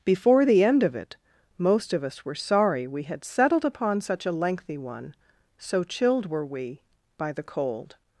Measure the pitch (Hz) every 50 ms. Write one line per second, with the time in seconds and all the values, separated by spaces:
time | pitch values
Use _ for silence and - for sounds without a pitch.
0 | _ 190 190 180 - 247 254 269 277 269 220 185 196 226 277 277 220 160 123 110
1 | 85 _ - _ _ _ _ _ _ _ _ - 175 185 208 226 - - 180 160
2 | 139 131 - - - 131 147 - - - 208 202 214 202 156 127 127 131 139 143
3 | 147 147 170 - - - - - 254 294 330 320 311 285 - - 240 208 202 202
4 | 196 - 190 175 - 185 170 160 170 180 185 180 _ - 151 143 131 123 120 113
5 | 123 147 147 _ _ _ _ _ _ _ _ _ - - - 185 180 - - -
6 | 247 247 262 262 208 165 156 151 147 139 139 131 131 123 127 - _ _ _ _
7 | _ _ _ - 156 151 147 156 147 - - 151 139 131 113 110 135 - - _
8 | _ _ _ _